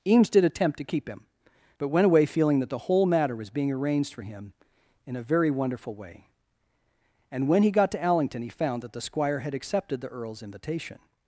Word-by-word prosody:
Eames 220 +2 +6
did 200 -2 +6
attempt 165 -2 +1
to 145 - -8
keep 145 +2 -5
him, - - -13 0.5
but 140 - -4
went 175 +6 +4
away 160 -5 +7
feeling 150 -2 +2
that 130 - -2
the 135 - -6
whole 185 +8 +2
matter 155 -8 +2
was 110 -3 -11
being 140 +2 -2
arranged 145 +1 -2
for 120 - -14
him 100 -1 -14 0.5
in 125 - -8
a 120 - -8
very 160 +5 +2
wonderful 125 -4 -4
way. 100 -5 -18 1.0
And 135 +2 -3
when 190 +6 +5
he 210 - +5
got 200 -1 +3
to - - -6
Allington 155 -9 0
he 120 - -9
found 125 -6 -4
that 120 -3 -14
the 120 - -10
squire 145 +1 -2
had 145 -1 -7
accepted 145 -1 -4
the 130 - -9
earl's 115 -2 -11
invitation. 110 - -9
140 Hz, 215 wpm, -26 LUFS, 120-165 Hz, 1.0 s, away